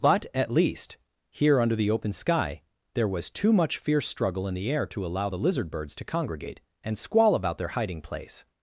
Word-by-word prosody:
But - - +5
at - - 0
least, - - +1 0.3
here 145 -3 +4
under 115 -1 +2
the 105 -1 +1
open 110 -1 -1
sky, 100 - 0 0.3
there 115 -2 +2
was 90 -4 -3
too 215 +2 +3
much 170 -7 +3
fierce 150 -3 +1
struggle 95 +1 -1
in 95 - -3
the 100 +8 -2
air 150 -1 0
to 100 -4 -5
allow 95 +4 -2
the 95 -2 -4
lizard 105 - 0
birds 75 -2 -5
to - - -8
congregate - - -5 0.2
and 110 0 -3
squall 225 - +5
about - - -1
their - - -3
hiding 95 -10 -3
place. 80 - -8
110 Hz, 210 wpm, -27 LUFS, 95-150 Hz, 0.3 s, But